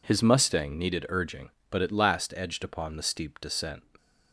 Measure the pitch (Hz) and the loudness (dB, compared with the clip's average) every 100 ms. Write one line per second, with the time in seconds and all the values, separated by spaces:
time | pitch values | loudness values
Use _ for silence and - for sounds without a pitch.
0 | - 104 113 131 - 85 73 76 90 107 | 2 4 6 6 4 2 -2 -2 -2 -2
1 | - 92 85 71 67 _ _ 95 90 104 | -2 -2 -2 -8 -16 _ _ -2 0 4
2 | 104 85 - - 90 - 95 - 80 78 | 4 4 -4 -6 -6 -6 -8 -6 -6 -4
3 | - - 78 - - - 80 71 _ _ | -6 -4 -8 -8 -6 -4 -4 -8 _ _
4 | _ _ _ | _ _ _